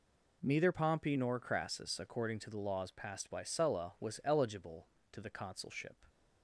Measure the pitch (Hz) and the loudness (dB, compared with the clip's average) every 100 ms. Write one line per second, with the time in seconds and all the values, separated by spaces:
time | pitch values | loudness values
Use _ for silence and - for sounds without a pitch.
0 | _ _ _ _ - 147 180 170 156 160 | _ _ _ _ 4 6 4 4 2 4
1 | 151 143 123 123 - 92 85 - - - | 2 2 2 0 0 0 0 -4 -6 -6
2 | 98 123 113 110 - 107 101 95 92 - | -4 -2 -2 -2 -6 -4 0 0 -2 -6
3 | 104 95 - 90 87 - 160 95 87 - | -10 -8 -6 -6 -4 2 2 2 -2 -6
4 | 113 - 139 151 120 104 87 82 - _ | -6 -2 2 4 4 0 -10 -12 -16 _
5 | _ - 101 - 101 87 - - - - | _ -12 -10 -8 -8 -8 -8 -8 -10 -14
6 | - _ _ _ | -20 _ _ _